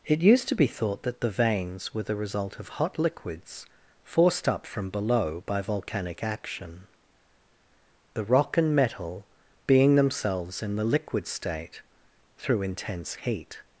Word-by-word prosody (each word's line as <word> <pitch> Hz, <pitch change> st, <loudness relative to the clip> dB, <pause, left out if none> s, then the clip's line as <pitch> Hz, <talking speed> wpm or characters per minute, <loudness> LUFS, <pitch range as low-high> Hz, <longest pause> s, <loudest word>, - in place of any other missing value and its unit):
It 155 Hz, 0 st, +2 dB
used 235 Hz, +7 st, +8 dB
to -, -, +1 dB
be 145 Hz, -, +5 dB
thought 105 Hz, -4 st, -4 dB
that 125 Hz, 0 st, -4 dB
the 120 Hz, -, +1 dB
veins 95 Hz, -4 st, -1 dB
were 110 Hz, -, -3 dB
the 105 Hz, -, -3 dB
result 100 Hz, -1 st, -4 dB
of -, -, -11 dB
hot -, -, -2 dB
liquids -, -, -4 dB, 0.4 s
forced 175 Hz, +1 st, +3 dB
up -, -, -2 dB
from 100 Hz, -4 st, -6 dB
below 100 Hz, -5 st, 0 dB
by 100 Hz, -1 st, -1 dB
volcanic 95 Hz, -3 st, -5 dB
action, 95 Hz, -4 st, -7 dB, 1.3 s
the 110 Hz, -, -3 dB
rock 130 Hz, +9 st, +3 dB
and 160 Hz, -2 st, +4 dB
metal 100 Hz, -, 0 dB, 0.4 s
being 135 Hz, +1 st, +8 dB
themselves 95 Hz, -10 st, +1 dB
in 105 Hz, -2 st, -3 dB
the 105 Hz, -, -1 dB
liquid 115 Hz, -, 0 dB
state 80 Hz, +1 st, -6 dB, 0.6 s
through -, -, 0 dB
intense 95 Hz, -2 st, -5 dB
heat. -, -, -6 dB
105 Hz, 150 wpm, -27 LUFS, 95-125 Hz, 1.3 s, used